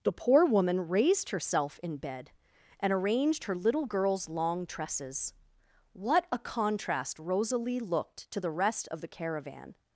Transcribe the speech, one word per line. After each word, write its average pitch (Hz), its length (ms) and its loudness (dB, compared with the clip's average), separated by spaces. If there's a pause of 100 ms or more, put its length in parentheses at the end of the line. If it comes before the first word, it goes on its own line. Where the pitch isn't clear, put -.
The 202 80 4
poor 277 340 6
woman 185 420 2
raised 240 420 2
herself 151 540 -2
in 165 140 -4
bed, 131 340 -8 (480)
and 196 120 2
arranged 226 520 2
her 190 120 -2
little 233 300 2
girl's 196 420 0
long 165 380 -2
tresses. - 680 -8 (600)
What 262 380 2
a 233 80 -2
contrast 202 800 -2
Rosalie 233 600 -2
looked 170 520 -4
to - 80 -4
the 175 100 -2
rest 180 380 -2
of 160 140 -8
the - 60 -10
caravan! 147 680 -8 (200)